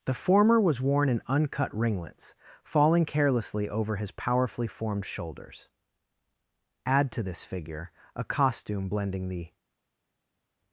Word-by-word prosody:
The 130 - 0
former 205 - +6
was 160 - +2
worn 140 +1 +3
in 120 -3 0
uncut 145 -1 0
ringlets 105 -7 -3 0.3
falling 160 +2 +4
carelessly 125 -9 0
over 110 0 -2
his 105 -1 -5
powerfully 125 -1 -1
formed 105 -3 -4
shoulders. 80 -3 -9 1.2
Add 135 0 +3
to 115 - -3
this 90 -3 -5
figure 80 -1 -9 0.2
a - - -4
costume 105 -8 0
blending 95 -2 -3
the 85 -2 -7
115 Hz, 125 wpm, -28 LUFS, 95-140 Hz, 1.2 s, former